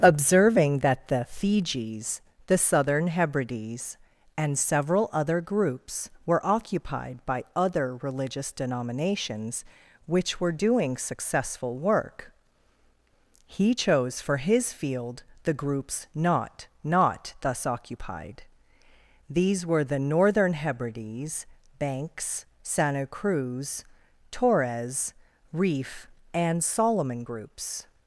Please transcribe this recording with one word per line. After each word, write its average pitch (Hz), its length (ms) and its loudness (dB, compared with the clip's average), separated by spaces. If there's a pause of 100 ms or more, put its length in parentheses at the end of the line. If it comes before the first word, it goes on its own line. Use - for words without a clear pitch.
Observing 180 760 6
that 135 300 0
the 123 200 0
Fijis, 131 920 -2 (260)
the 185 100 6
Southern 147 480 4
Hebrides, 135 920 -2 (380)
and 147 220 0
several 165 560 2
other 156 280 0
groups 170 680 -2 (160)
were 165 180 2
occupied 143 840 -4
by 127 160 -2 (120)
other 160 420 0
religious 135 540 -6
denominations 123 1120 -4 (440)
which 175 340 0
were 175 100 0
doing 170 460 2
successful - 800 -4
work, 180 540 -2 (1120)
he 220 300 0
chose 139 480 2
for 143 160 0
his 214 340 2
field 123 520 -6 (200)
the 160 100 0
groups 139 600 -4
not 151 520 0 (140)
not 156 600 2
thus 131 240 -4
occupied. 113 800 -8 (840)
These 180 360 0
were 165 180 2
the 139 160 -2
Northern 180 540 4
Hebrides, 123 920 -6 (320)
Banks, 143 680 -6 (180)
Santa 139 420 0
Cruz, 135 760 -4 (480)
Torres, 127 840 0 (380)
Reef, 156 560 -2 (260)
and 170 300 0
Solomon 156 640 0
Groups... - 640 -10 (180)